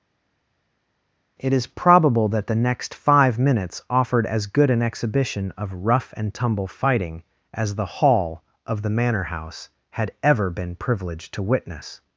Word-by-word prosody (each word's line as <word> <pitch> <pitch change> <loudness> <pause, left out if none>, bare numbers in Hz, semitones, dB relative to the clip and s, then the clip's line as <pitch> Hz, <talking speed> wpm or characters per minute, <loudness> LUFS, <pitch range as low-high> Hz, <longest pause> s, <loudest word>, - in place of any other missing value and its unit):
It 135 0 -1
is 125 -2 0
probable 150 -13 +5
that 110 -1 -2
the 110 - 0
next 125 +2 -1
five 140 -5 +5
minutes 125 -9 0
offered 125 -2 +2
as 110 -2 -3
good 145 +5 +3
an 120 -1 +2
exhibition 115 -4 -2
of 100 0 -7
rough 115 +8 0
and 105 -1 -5
tumble 110 -6 -2
fighting 95 -7 -2 0.3
as 105 -2 -3
the 100 -8 -6
hall 85 -3 +3 0.2
of 110 -2 -4
the 110 - -3
manor 115 -3 0
house 80 -2 -9 0.2
had - - -4
ever 110 -11 +3
been 90 0 -7
privileged 90 -5 -5
to 100 - -5
witness. 95 - -4
110 Hz, 155 wpm, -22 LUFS, 95-125 Hz, 0.3 s, probable